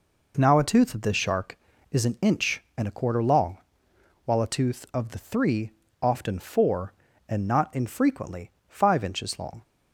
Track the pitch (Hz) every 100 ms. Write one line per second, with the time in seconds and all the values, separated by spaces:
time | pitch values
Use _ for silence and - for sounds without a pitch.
0 | _ _ _ - 131 147 143 233 254 110
1 | 107 101 - 95 - - _ _ _ 135
2 | 120 - 208 175 - - _ - 104 -
3 | 123 117 117 147 87 98 _ _ _ _
4 | _ _ - 113 113 - 127 - - 127
5 | 117 - - 233 233 110 110 _ _ _
6 | 123 120 - 92 - - 190 92 98 _
7 | _ _ - 107 98 127 - 135 120 -
8 | 269 - - 90 87 _ _ - 202 165
9 | 95 92 - - 87 117 _ _ _